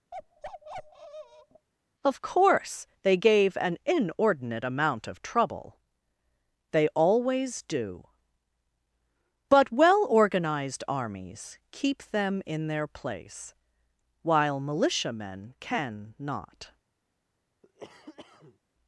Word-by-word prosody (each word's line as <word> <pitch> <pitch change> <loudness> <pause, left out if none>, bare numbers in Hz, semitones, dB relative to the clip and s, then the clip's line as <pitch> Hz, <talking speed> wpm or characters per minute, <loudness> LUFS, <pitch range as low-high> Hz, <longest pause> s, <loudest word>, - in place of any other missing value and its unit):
Of 275 -2 0
course, 375 +1 +2 0.2
they 190 -1 +4
gave 200 -1 +4
an 175 -2 -2
inordinate 165 - -1
amount 130 -1 -2
of - - -13
trouble. - - -3 0.9
They 155 -1 +3
always 245 +9 +1
do. 100 - -7 1.5
But 275 -2 +7
well 360 - +6
organized 160 - +1
armies 100 -9 -8
keep 280 0 -3
them 195 -2 -3
in 155 0 -6
their 150 -1 -3
place; - - -12 0.7
while 150 -4 +2
militiamen 125 - -3
can 110 -6 -6
not. 140 -1 -10
155 Hz, 80 wpm, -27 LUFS, 135-225 Hz, 1.5 s, But